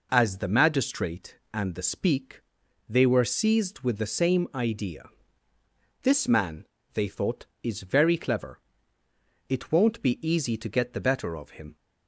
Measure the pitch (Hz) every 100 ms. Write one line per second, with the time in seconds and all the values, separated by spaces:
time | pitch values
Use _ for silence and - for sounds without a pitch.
0 | _ 127 113 95 95 107 160 147 - -
1 | 90 85 - - _ 107 98 87 - -
2 | 180 139 - - _ _ _ _ - 117
3 | 131 127 117 - 214 220 190 - 123 107
4 | 107 - 175 180 175 131 120 107 101 69
5 | - _ _ _ _ _ _ _ _ _
6 | 254 277 - 113 90 80 - _ _ -
7 | 104 - 104 127 - _ 123 101 92 135
8 | 165 170 - 110 67 62 _ _ _ _
9 | _ _ _ _ _ 131 - 160 220 -
10 | 123 123 160 170 139 113 107 123 123 104
11 | 123 135 90 80 73 - 76 - _ _